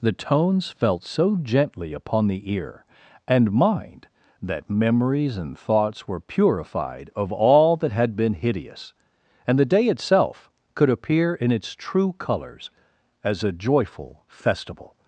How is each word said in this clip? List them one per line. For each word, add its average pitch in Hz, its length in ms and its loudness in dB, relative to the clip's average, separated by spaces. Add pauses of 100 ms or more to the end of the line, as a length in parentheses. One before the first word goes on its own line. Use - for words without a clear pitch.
The 113 100 2
tones 175 580 0
felt 92 340 -2
so 190 320 0
gently 123 580 -2
upon 107 340 0
the 98 240 -4
ear 85 340 -8 (420)
and 123 240 4
mind 139 560 0 (340)
that 87 280 -6
memories 120 680 0
and 76 200 -8
thoughts 107 520 -2
were 87 140 -6
purified 80 960 -2
of 101 160 -4
all 147 440 4
that 156 140 -2
had 113 240 0
been 110 200 0
hideous, 95 580 -6 (540)
and 131 120 2
the 143 60 4
day 202 220 4
itself - 640 0 (240)
could 143 140 4
appear 165 460 0
in 127 160 0
its 113 240 -2
true 190 440 -2
colors 113 520 -6 (540)
as 104 180 -2
a 104 80 2
joyful 92 760 -2
festival. - 680 -6 (120)